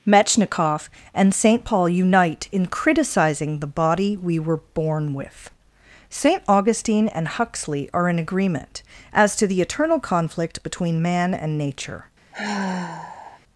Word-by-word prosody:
Metchnikoff 195 Hz, -7 st, +4 dB, 0.2 s
and 195 Hz, +1 st, +4 dB
Saint 230 Hz, +3 st, +4 dB
Paul 185 Hz, -6 st, +1 dB
unite 180 Hz, -2 st, +3 dB
in 185 Hz, -3 st, -1 dB
criticizing 155 Hz, -, +1 dB
the 150 Hz, -, -6 dB
body 170 Hz, +7 st, 0 dB
we 170 Hz, -2 st, -1 dB
were 160 Hz, 0 st, -2 dB
born 155 Hz, -3 st, -2 dB
with. 135 Hz, -, -12 dB, 0.6 s
Saint 325 Hz, +7 st, +1 dB
Augustine 215 Hz, +1 st, +3 dB
and 160 Hz, -2 st, -5 dB
Huxley 150 Hz, -, -4 dB
are 175 Hz, 0 st, +1 dB
in 175 Hz, -1 st, 0 dB
agreement 185 Hz, -2 st, -3 dB, 0.3 s
as 205 Hz, 0 st, +5 dB
to 215 Hz, -, +3 dB
the 190 Hz, -2 st, 0 dB
eternal 310 Hz, -, 0 dB
conflict 170 Hz, -4 st, -3 dB
between 165 Hz, 0 st, -3 dB
man 175 Hz, +1 st, 0 dB
and 155 Hz, -3 st, -4 dB
nature. 140 Hz, -2 st, -7 dB
175 Hz, 130 wpm, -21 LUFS, 160-205 Hz, 0.6 s, as